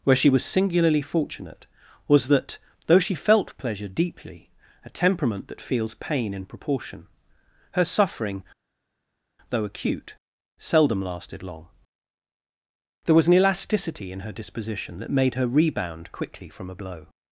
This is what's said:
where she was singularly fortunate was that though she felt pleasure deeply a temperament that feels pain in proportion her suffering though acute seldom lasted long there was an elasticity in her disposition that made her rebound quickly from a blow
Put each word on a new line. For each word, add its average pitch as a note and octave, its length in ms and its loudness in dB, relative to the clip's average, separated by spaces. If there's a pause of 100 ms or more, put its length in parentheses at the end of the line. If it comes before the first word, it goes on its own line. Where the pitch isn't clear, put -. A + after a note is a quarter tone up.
where C3 120 6
she C#3+ 140 4
was B2+ 140 4
singularly E3+ 580 2
fortunate - 640 -6 (400)
was C3+ 200 6
that C3+ 300 0 (300)
though F3 120 8
she F3+ 160 0
felt - 420 2
pleasure G#2 300 -4
deeply F#2+ 640 -6 (340)
a - 60 -16
temperament D#3 580 0
that - 140 -12
feels A2+ 340 -2
pain A#2+ 380 -4
in F#2+ 120 -6
proportion - 640 -6 (680)
her F3+ 100 2
suffering G#2 580 0 (1080)
though A2 160 0
acute - 500 -6 (420)
seldom C#3 420 4
lasted F2+ 440 -6
long E2 240 -10 (1400)
there D#3+ 80 4
was D#3+ 140 6
an F3 60 6
elasticity F#3 800 0
in F#2+ 100 -8
her G2+ 100 -8
disposition G2+ 680 -8
that - 140 -8
made C3 240 2
her B2+ 100 0
rebound G#2+ 680 0
quickly - 380 -10
from F#2 180 -12
a F2+ 80 -10
blow F2+ 300 -10 (260)